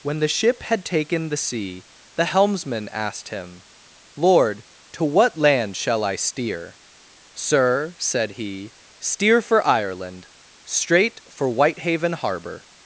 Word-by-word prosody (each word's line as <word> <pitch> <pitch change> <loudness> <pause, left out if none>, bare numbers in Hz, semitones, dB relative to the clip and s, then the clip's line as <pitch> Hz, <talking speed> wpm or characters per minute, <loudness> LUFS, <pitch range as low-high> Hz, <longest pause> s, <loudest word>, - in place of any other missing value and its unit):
When 145 +2 -4
the 155 - +2
ship 230 +10 +1
had 225 -4 -1
taken 160 -1 -2
the 150 - -3
sea 100 -10 -5 0.3
the 165 - +2
helmsman 170 - 0
asked 110 -1 -6
him: 90 -1 -12 0.5
"Lord, 145 - +3 0.3
to 170 - -5
what 190 +9 +3
land 130 -11 +3
shall 115 -3 -1
I 100 -2 -1
steer?" 115 -9 -4 0.5
"Sir," 135 +6 +1
said 110 -2 0
he, 100 0 -10 0.3
"steer 225 +4 +3
for 220 0 +2
Ireland, 90 -2 -1 0.4
straight 185 +7 +2
for 135 -2 -3
Whitehaven 165 +6 +1
harbour." 165 - -7
145 Hz, 130 wpm, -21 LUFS, 105-170 Hz, 0.5 s, Lord